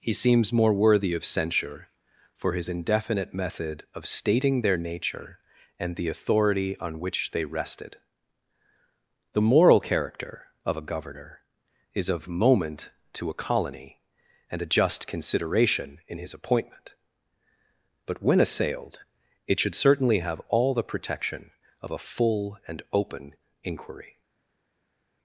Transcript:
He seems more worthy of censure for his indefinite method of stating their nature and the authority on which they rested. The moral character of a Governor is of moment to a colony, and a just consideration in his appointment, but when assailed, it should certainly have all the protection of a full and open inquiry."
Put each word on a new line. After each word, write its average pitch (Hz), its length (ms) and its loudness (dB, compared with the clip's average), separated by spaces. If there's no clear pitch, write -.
He 113 120 -2
seems 120 380 4
more 113 220 4
worthy 101 400 4
of 85 100 -2
censure 80 640 -2
for 92 180 -2
his 87 140 -2
indefinite 95 680 -2
method 82 480 -6
of 90 140 -6
stating 127 560 2
their 98 140 2
nature 85 600 -8
and 87 160 -4
the 87 120 -2
authority 98 680 0
on 80 220 -8
which 90 320 -4
they 82 140 -2
rested. - 520 -6
The 107 100 2
moral 127 360 8
character - 680 -4
of 87 100 0
a 76 120 -8
Governor 73 540 -8
is 95 160 0
of 85 180 -2
moment 87 640 2
to 85 160 -6
a 78 60 -6
colony, 69 640 -4
and 85 120 -6
a 82 100 -4
just - 340 2
consideration 85 1000 0
in 82 100 -8
his - 160 -8
appointment, - 600 -4
but 92 160 -6
when 156 200 4
assailed, 71 580 0
it 98 140 2
should 101 140 0
certainly 135 440 4
have 85 300 -4
all 123 240 2
the 120 100 0
protection - 680 -6
of - 100 -10
a 80 60 -6
full 104 600 -2
and 80 140 -8
open 73 440 -2
inquiry." - 540 -10